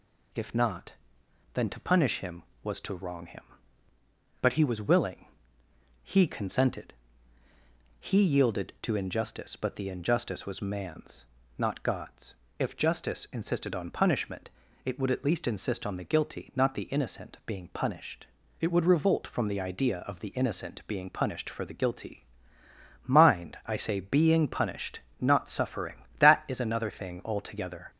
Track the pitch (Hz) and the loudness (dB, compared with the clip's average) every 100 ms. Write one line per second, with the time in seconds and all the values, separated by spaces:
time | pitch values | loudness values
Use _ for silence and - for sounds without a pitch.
0 | _ _ _ 117 107 117 120 87 - - | _ _ _ -8 -4 0 0 -2 -14 -20
1 | _ _ _ _ _ - 113 - - 185 | _ _ _ _ _ -2 -2 -4 2 4
2 | 135 - 92 85 - _ 107 98 - 90 | 4 0 -6 -10 -16 _ -4 -4 -4 -6
3 | 90 87 82 - - - _ _ _ _ | -6 -8 -10 -14 -18 -20 _ _ _ _
4 | _ _ _ _ 123 139 143 107 104 175 | _ _ _ _ 2 4 2 2 4 4
5 | 101 - - _ _ _ _ _ _ _ | 2 -6 -20 _ _ _ _ _ _ _
6 | - 196 180 - 95 - 131 - - - | 2 4 4 2 -2 2 2 0 -14 -20
7 | _ _ - _ _ _ - _ _ _ | _ _ -20 _ _ _ -20 _ _ _
8 | - 196 190 139 127 101 92 _ - 104 | 2 4 6 6 4 2 -6 _ -2 0
9 | 95 110 107 - - - 104 - 95 92 | 0 -2 -2 -6 -10 -4 -4 -2 -6 -4
10 | 90 120 - 92 - 95 98 101 92 78 | 0 0 0 -6 -6 -6 -4 -4 -6 -10
11 | - - - _ _ - 113 - - 95 | -16 -20 -20 _ _ -4 -4 -2 -4 -4
12 | 78 _ - - _ _ 131 - 156 175 | -8 _ -20 -20 _ _ -6 0 0 0
13 | - - - 120 - 113 98 95 87 - | -4 -6 -6 -8 -4 -4 -4 -6 -6 2
14 | 190 135 - 92 - _ _ _ - 127 | 2 2 -2 -10 -14 _ _ _ -6 -2
15 | 131 127 139 151 - 104 - 117 104 90 | 0 0 0 0 0 -2 -2 -2 -4 -6
16 | 90 156 151 - - - 135 - 95 143 | 0 0 0 -8 -8 0 0 0 -4 -2
17 | 127 - 92 - - 98 90 - 123 87 | -2 -6 -14 -12 -8 -8 -8 -2 -2 -4
18 | - - - _ _ _ 165 170 165 170 | -12 -14 -18 _ _ _ 0 2 4 4
19 | 196 165 - - 107 101 92 92 131 90 | 4 0 0 -2 0 -2 -4 0 0 0
20 | 98 92 107 123 127 - 87 87 - 98 | -6 -8 -6 0 0 0 -8 -12 -8 -6
21 | 92 - 127 85 - - 90 87 123 - | -6 -2 -2 -2 -8 -8 -8 -2 -2 -2
22 | - - _ - - - - - - - | -12 -16 _ -20 -20 -20 -20 -20 -20 -14
23 | - 143 160 90 85 - - 110 - 101 | 4 8 8 6 -6 -12 -6 -4 -2 -2
24 | 95 143 160 165 151 - 104 - - - | 0 2 4 4 2 0 -2 -2 -10 -12
25 | - - 127 143 - - 127 - 87 - | -18 -2 2 2 2 -4 -2 -4 -8 -10
26 | - - 147 156 - 123 113 113 110 - | -20 6 6 6 0 -4 -2 0 -2 -4
27 | 95 87 113 104 - 104 92 87 87 | -8 -8 -4 -4 -4 -6 -6 -8 -14